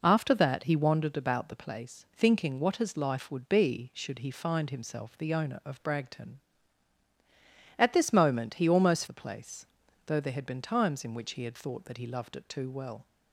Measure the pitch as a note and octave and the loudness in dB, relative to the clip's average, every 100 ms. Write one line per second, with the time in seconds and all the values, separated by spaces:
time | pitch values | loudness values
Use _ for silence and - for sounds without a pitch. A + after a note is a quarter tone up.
0 | E3+ G#3+ - A#3 D3 B2+ C3 D#3 D3+ D#3 | 6 4 4 4 4 2 2 4 4 2
1 | D#3 D3 C3+ B2 - - - A2 A#2+ - | 0 -2 -2 -2 -4 -12 -10 -10 -10 -16
2 | _ - A3+ A3 D#3 C3 E3+ - A3 - | _ 4 4 4 0 0 -2 -2 -6 -2
3 | C#3+ C3+ - C3+ B2+ G3+ D#3+ A2+ B2 - | -2 -2 -6 -10 2 2 4 0 -10 -12
4 | - B2 C3+ - E3+ E3 D3 C3+ A2+ A#2 | -10 -8 -8 -6 -2 -2 -2 -6 -10 -10
5 | A2 _ D#3 D#3+ D3+ B2+ - C3 D3+ D3 | -12 _ -2 -2 -2 -6 -12 -8 -4 -4
6 | C3 - A2+ C3+ _ _ _ _ _ _ | -6 -16 -16 -18 _ _ _ _ _ _
7 | _ _ _ _ _ _ - - B3 F4+ | _ _ _ _ _ _ -18 2 4 4
8 | - G3+ D#3 A#2+ A2+ - E3 F3+ F#3 E3+ | 4 6 6 2 -4 0 4 6 6 2
9 | - - B2+ B2+ - - - _ _ _ | -4 -10 -10 -10 -12 -18 -18 _ _ _
10 | - D3+ C#3 C3 C3 C3 - A#3 G3+ C#3 | -4 -2 -2 -8 -8 -10 -4 0 0 -2
11 | A#2 A#2 A2 - A#2+ A#2 C#3+ A#2+ - A#2+ | -8 -8 -10 -8 -8 -8 -10 -10 -10 -10
12 | A#2+ B2 A#2+ C3+ _ - C3 C3+ C3 A2+ | -6 -6 -8 -12 _ -8 -6 -8 -10 -12
13 | - _ _ | -16 _ _